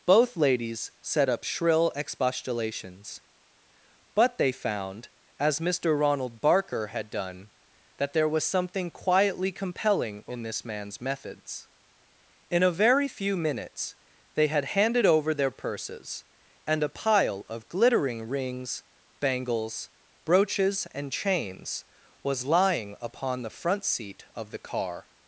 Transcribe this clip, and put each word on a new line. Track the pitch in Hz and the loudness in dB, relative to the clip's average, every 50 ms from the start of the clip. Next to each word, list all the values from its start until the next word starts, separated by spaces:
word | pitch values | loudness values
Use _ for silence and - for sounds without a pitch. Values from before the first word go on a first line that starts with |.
| _ | _
Both | - 190 220 247 240 - | 6 6 6 6 4 2
ladies | 170 151 139 131 120 120 113 117 - - - _ _ | 2 4 4 4 2 0 -4 -6 -8 -10 -14 _ _
set | - - - 156 139 131 | -10 -4 0 2 2 2
up | 120 113 - | 0 -2 -4
shrill | - - - 165 170 160 160 165 165 - | -8 -6 0 2 4 4 4 4 2 0
expostulations, | 143 151 - - _ 131 127 127 - - 131 120 117 113 110 110 - - 95 90 95 104 - - - _ _ _ _ _ _ _ _ _ _ _ _ _ _ _ _ _ _ _ | -2 -8 -8 -4 _ 0 0 0 -2 -6 -4 -2 -2 -2 -4 -4 -8 -12 -12 -16 -16 -16 -16 -16 -16 _ _ _ _ _ _ _ _ _ _ _ _ _ _ _ _ _ _ _
but | 208 233 254 - - | 2 2 4 4 2
they | 156 135 | 0 0
found, | 123 - - 117 104 104 95 95 95 107 123 - _ _ _ _ _ - | 0 0 -4 -2 -2 -2 -4 -6 -8 -10 -14 -18 _ _ _ _ _ -2
as | 143 151 143 - | 0 0 0 0
Mister | 165 175 175 - - 165 151 | -2 -2 -2 0 0 0 2
Ronald | 147 147 143 143 139 131 123 117 110 | 2 2 2 2 0 -2 -6 -6 0
Barker | - 147 170 196 185 - 131 113 107 | 2 4 4 4 2 -2 -4 -4 -4
had | 104 117 117 107 107 | -4 -6 -8 -8 -4
done, | - 104 95 92 92 92 98 107 _ _ _ _ _ _ _ _ _ | -6 -6 -4 -6 -8 -12 -16 -18 _ _ _ _ _ _ _ _ _
that | - 143 139 - | -6 -6 0 2
there | 160 156 | 0 2
was | 156 151 160 - | 2 0 0 -2
something | - - 185 180 180 - 196 180 170 | 0 0 -2 -2 0 -4 -4 -4 -4
quietly | _ - - 190 180 190 202 202 - - 185 190 | _ -4 0 2 4 4 4 2 0 -2 -4 -4
compelling | 185 - 202 180 180 - - 214 208 160 127 110 101 104 - | -4 -4 -6 -6 -6 0 2 2 2 4 2 -2 -4 -8 -8
in | - 123 123 | -8 -8 -6
this | 113 113 113 - - | -6 -6 -6 -6 -6
man's | 120 107 104 101 101 98 - | -6 -6 -6 -6 -8 -10 -8
methods. | 123 131 135 - - 101 95 98 _ - - - - _ _ _ _ _ _ _ _ _ _ _ _ _ _ _ _ _ | -6 -6 -6 -4 -8 -12 -12 -12 _ -14 -14 -14 -14 _ _ _ _ _ _ _ _ _ _ _ _ _ _ _ _ _
In | 175 175 | 2 4
a | 185 185 | 4 4
very | 165 165 208 233 262 277 285 277 | 4 4 4 4 4 4 2 -2
few | - - 196 196 196 | -4 -4 -2 -2 0
minutes | 180 160 156 135 110 92 - _ - - - - _ _ _ _ _ _ _ _ | 0 0 0 -2 -2 -6 -8 _ -10 -10 -10 -12 _ _ _ _ _ _ _ _
they | 160 151 | 2 2
had | 147 151 151 139 - - | 2 2 0 -2 0 2
handed | 196 208 233 233 247 214 | 2 2 4 4 4 6
over | 185 160 156 143 156 156 | 6 4 4 4 0 0
their | 139 139 135 | 2 0 -2
purses, | - - - 120 107 98 - - 92 - - - - - - _ _ _ _ _ _ _ _ | -2 -4 -6 -6 -6 -6 -8 -10 -10 -12 -10 -12 -12 -12 -14 _ _ _ _ _ _ _ _
and | - 156 156 | -2 0 0
a | 151 139 _ | 0 -2 _
pile | - - 220 220 202 147 113 101 98 - - | -4 2 4 4 6 4 4 0 -4 -6 -8
of | 113 117 - | -10 -10 -8
glittering | _ - 185 226 247 240 202 147 127 117 113 | _ 0 4 4 4 4 4 2 0 -2 -4
rings, | 113 113 131 139 131 127 127 127 127 120 - - _ _ _ _ _ _ _ _ | -4 -4 -4 -2 -2 -4 -6 -6 -8 -8 -10 -10 _ _ _ _ _ _ _ _
bangles, | - 135 131 127 131 123 117 113 110 113 - - - - _ _ _ _ _ _ _ | -2 0 0 0 -2 -2 -2 -2 -2 -6 -8 -12 -14 -14 _ _ _ _ _ _ _
brooches, | 156 170 190 208 202 - - 190 196 196 - - - | 4 4 4 4 2 2 0 0 0 0 -2 -8 -8
and | - - 143 139 | -8 -8 -6 -6
chains | - - - 202 190 160 117 95 92 92 - - - - - _ _ _ _ _ _ _ | -6 -4 -2 0 0 0 -2 -4 -8 -10 -10 -10 -10 -10 -12 _ _ _ _ _ _ _
was | - 139 139 123 123 | -4 -2 -2 -2 0
lying | 135 160 180 190 190 175 123 107 101 101 - | 2 2 4 4 4 2 -2 -4 -6 -10 -10
upon | - 117 - - 135 131 127 127 | -10 -10 -8 -6 -4 -4 -4 -4
the | 120 110 | -6 -8
front | - - - 170 196 202 | -10 -4 -2 -2 -2 -2
seat | - - - - 113 101 98 - - _ | -2 -6 -4 -4 -6 -10 -12 -14 -20 _
of | _ 113 110 104 | _ -10 -8 -8
the | 110 107 | -10 -12
car. | - - - 113 95 90 87 87 - _ _ _ _ | -10 -6 -4 -2 -2 -2 -4 -8 -12 _ _ _ _